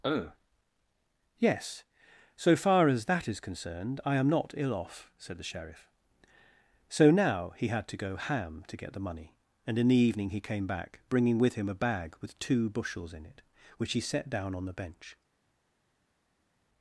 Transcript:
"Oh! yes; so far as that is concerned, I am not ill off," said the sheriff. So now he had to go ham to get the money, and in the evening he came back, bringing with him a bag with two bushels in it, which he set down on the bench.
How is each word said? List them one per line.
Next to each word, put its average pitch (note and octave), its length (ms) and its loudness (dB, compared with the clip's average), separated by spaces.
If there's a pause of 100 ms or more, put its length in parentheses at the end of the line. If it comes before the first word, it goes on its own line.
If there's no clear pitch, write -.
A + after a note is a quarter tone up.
"Oh! B2 280 0 (1040)
yes; - 460 0 (520)
so E3+ 200 6
far F#3 320 6
as B2 180 2
that F3+ 220 0
is G#2+ 120 -4
concerned, F#2 640 -8
I C#3 120 0
am C3+ 120 4
not D#3 300 0
ill C3+ 160 -2
off," - 420 -8
said - 220 -12
the F2 60 -14
sheriff. D#2+ 480 -12 (960)
So D3+ 220 8
now A#2 400 2
he - 160 -4
had G#2+ 220 -2
to - 80 -10
go F#2+ 180 -6
ham E2+ 520 -6
to - 100 -12
get - 160 -12
the G2+ 60 -10
money, E2+ 360 -8 (320)
and A#2 100 -2
in A#2+ 120 4
the B2+ 60 8
evening G#2+ 360 4
he G#2 100 -6
came G2+ 240 -4
back, F2+ 420 -8
bringing A#2+ 300 4
with A#2+ 160 4
him G2+ 160 -4
a G2+ 60 -6
bag F#2+ 440 -4
with - 200 -14
two A2+ 320 0
bushels F2 420 -6
in D#2+ 140 -14
it, - 160 -20 (340)
which A2+ 140 -2
he A#2+ 100 0
set - 260 -4
down G2 280 -4
on F2+ 100 -6
the F#2 80 -8
bench. - 440 -12 (1600)